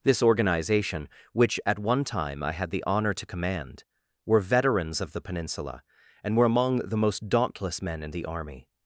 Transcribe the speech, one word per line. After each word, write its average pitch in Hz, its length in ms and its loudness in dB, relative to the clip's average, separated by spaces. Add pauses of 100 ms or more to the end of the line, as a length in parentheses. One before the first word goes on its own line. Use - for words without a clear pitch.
This 131 200 4
organization, 101 840 2 (220)
which 113 340 2
at 101 120 2
one 113 260 0
time 73 380 -4
I 73 120 -2
had 85 180 -4
the 98 160 -4
honor 104 260 0
to - 120 -8
command, 87 580 -6 (420)
were 110 140 4
veterans 101 600 2
of 90 140 -6
the - 80 -6
Peninsula, 80 640 -8 (400)
and 107 120 0
were 120 100 6
among 123 320 4
the 110 200 -2
most 107 320 0
dauntless 117 520 0
men 82 200 -6
in 76 100 -8
the 82 140 -6
army. 78 460 -8 (140)